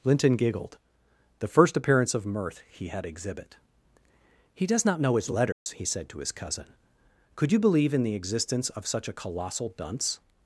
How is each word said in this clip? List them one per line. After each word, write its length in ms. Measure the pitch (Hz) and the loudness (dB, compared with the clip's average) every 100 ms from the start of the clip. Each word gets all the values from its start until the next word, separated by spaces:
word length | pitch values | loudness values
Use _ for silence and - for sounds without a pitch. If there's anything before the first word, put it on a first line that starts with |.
Linton 320 | 131 139 139 | 4 4 4
giggled: 420 | 120 117 101 - - _ _ _ _ _ _ | 4 2 0 -8 -14 _ _ _ _ _ _
the 80 | 104 | 2
first 300 | - 165 151 | 6 6 4
appearance 360 | 131 131 120 | 2 4 4
of 120 | 120 | -2
mirth 360 | 101 104 90 - - | -4 -4 -6 -8 -20
he 180 | - 90 | -12 -8
had 180 | 98 | -8
exhibit. 520 | 87 82 95 90 - - _ _ _ _ _ _ _ _ _ | -8 -8 -10 -10 -14 -20 _ _ _ _ _ _ _ _ _
"He 120 | - | -6
does 200 | 185 233 | 0 2
not 140 | 214 170 | 2 2
know 160 | 139 | 2
his 140 | 117 110 | 2 0
letters," 420 | 104 123 - - | 0 0 -2 -10
he 140 | - | -8
said 240 | 90 95 78 | -6 -6 -8
to 100 | - | -10
his 120 | 69 | -10
cousin. 420 | - - - - _ _ _ _ _ _ | -10 -8 -8 -10 _ _ _ _ _ _
"Could 160 | - 147 | -4 2
you 80 | 214 | 4
believe 340 | 214 165 147 | 4 4 4
in 100 | 139 | 2
the 120 | 117 | 0
existence 540 | 104 92 113 - 123 127 | -2 -4 -4 -2 -2 -4
of 160 | - - | -8 -6
such 200 | 113 - | -6 -6
a 60 | |
colossal 560 | - 98 87 90 - 117 - | -10 -8 -6 -6 -6 -8 -8
dunce?" 420 | 78 117 - - _ _ | -8 -4 -6 -6 _ _